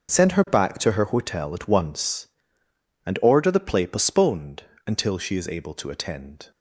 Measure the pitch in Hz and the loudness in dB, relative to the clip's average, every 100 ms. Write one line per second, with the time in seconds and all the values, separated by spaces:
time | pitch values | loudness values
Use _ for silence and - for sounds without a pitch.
0 | - - 185 - 95 110 92 - 117 107 | 0 2 4 4 2 2 2 2 0 2
1 | 104 123 - 85 73 87 - 101 80 73 | 0 -2 -2 -8 -6 -8 2 2 2 -6
2 | - - - _ _ _ _ _ _ _ | -6 -8 -12 _ _ _ _ _ _ _
3 | - 95 117 143 185 185 - 98 87 107 | -8 2 6 6 4 0 0 -2 0 -2
4 | - - 185 90 73 71 - _ - 110 | 0 2 2 0 -8 -16 -20 _ -6 -2
5 | 107 92 - 92 82 85 78 76 69 73 | -2 -4 -4 -4 -4 -8 -10 -12 -10 -10
6 | - 71 69 73 - _ | -10 -10 -12 -20 -20 _